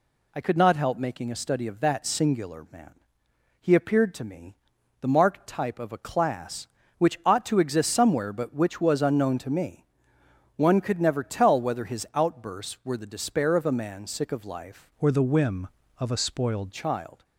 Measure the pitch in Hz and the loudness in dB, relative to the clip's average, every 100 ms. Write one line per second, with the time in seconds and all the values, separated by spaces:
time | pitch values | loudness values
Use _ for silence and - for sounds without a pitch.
0 | _ _ _ 147 165 165 185 156 139 123 | _ _ _ -6 -2 4 4 4 0 -2
1 | 127 - 120 117 - 127 117 104 151 135 | -6 -6 -8 -6 -4 -4 -4 -2 -2 -2
2 | - - 151 127 95 80 78 90 78 _ | -4 0 0 0 -6 -12 -16 -18 -20 _
3 | _ _ _ _ _ _ - 170 - 220 | _ _ _ _ _ _ 4 4 4 2
4 | 220 - 110 85 87 _ _ _ _ _ | 2 -2 -12 -12 -18 _ _ _ _ _
5 | 127 143 190 - - - 127 - 113 107 | 2 4 4 2 -12 -6 -6 -6 -10 -10
6 | - 170 165 98 85 - - _ _ _ | -4 0 0 -2 -12 -14 -16 _ _ _
7 | 170 - 180 226 - 208 151 156 151 - | 2 2 2 2 2 0 2 2 2 4
8 | 240 139 101 104 120 139 175 - 165 143 | 4 4 -2 -6 -8 0 -2 2 0 2
9 | 143 143 135 127 131 156 135 - _ _ | 2 2 2 0 -2 -4 -4 -10 _ _
10 | _ _ _ _ _ - 156 190 202 180 | _ _ _ _ _ 0 4 4 2 2
11 | 170 143 131 - 233 139 123 120 110 117 | 2 0 -8 2 4 4 0 -4 -6 -8
12 | - 147 165 123 110 95 - - 127 123 | -4 -2 -2 -2 -14 -12 -14 -12 -8 -8
13 | 104 104 - 156 147 175 156 123 107 98 | -8 -12 -6 -2 2 2 0 -2 -4 -10
14 | 107 - 151 131 104 87 87 - _ _ | -12 -8 -6 -6 -8 -12 -12 -20 _ _
15 | 151 139 127 156 135 95 90 _ _ _ | 0 2 2 2 0 -4 -10 _ _ _
16 | 123 123 - - 120 107 98 - 160 110 | -6 -4 -4 -4 -4 -4 -8 -8 -6 -6
17 | 82 - _ | -8 -20 _